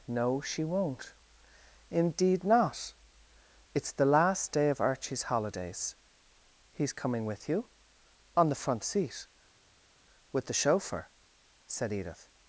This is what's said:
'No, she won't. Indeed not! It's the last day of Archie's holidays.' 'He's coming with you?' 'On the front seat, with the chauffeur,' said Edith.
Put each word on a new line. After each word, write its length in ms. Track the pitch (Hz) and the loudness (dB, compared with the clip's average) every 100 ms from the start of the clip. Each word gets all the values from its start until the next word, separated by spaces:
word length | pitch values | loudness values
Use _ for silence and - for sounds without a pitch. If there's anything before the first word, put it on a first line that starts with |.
| - | -4
'No, 340 | 120 120 135 | -2 0 0
she 220 | 151 - | -4 -4
won't. 500 | 156 185 175 127 - - _ _ - - - - _ | -2 0 -2 -4 -12 -20 _ _ -20 -20 -20 -20 _
Indeed 540 | 170 170 160 185 185 | 2 2 4 2 4
not! 500 | 185 233 175 - - - - _ _ - _ - _ | 4 4 4 -2 -14 -16 -20 _ _ -20 _ -20 _
It's 180 | 143 - | -4 -4
the 120 | - | 2
last 480 | 139 147 175 190 - | 6 6 6 2 -2
day 160 | 151 147 | 2 2
of 120 | 135 | 2
Archie's 420 | 117 131 - 131 | 0 0 -6 -8
holidays.' 720 | - 120 107 92 90 - - - _ _ _ _ _ _ _ | -2 -2 -2 -6 -8 -8 -10 -12 _ _ _ _ _ _ _
'He's 220 | - 143 | -4 -4
coming 320 | - 131 117 | -2 -2 -2
with 240 | 110 104 - | -2 -6 -4
you?' 220 | 160 - _ _ _ _ _ _ - | -4 -4 _ _ _ _ _ _ 2
'On 140 | 165 | 2
the 120 | 135 | 2
front 220 | - 117 | -2 -2
seat, 420 | - 202 151 - - _ _ _ _ _ _ _ _ _ _ | -2 -2 -2 -8 -16 _ _ _ _ _ _ _ _ _ _
with 160 | 135 - | -6 -2
the 60 | |
chauffeur,' 580 | 117 143 190 - 82 - _ _ _ _ _ - | 0 2 2 0 -10 -10 _ _ _ _ _ -14
said 240 | - 113 | -6 -4
Edith. 380 | 101 87 82 - _ | -4 -6 -12 -20 _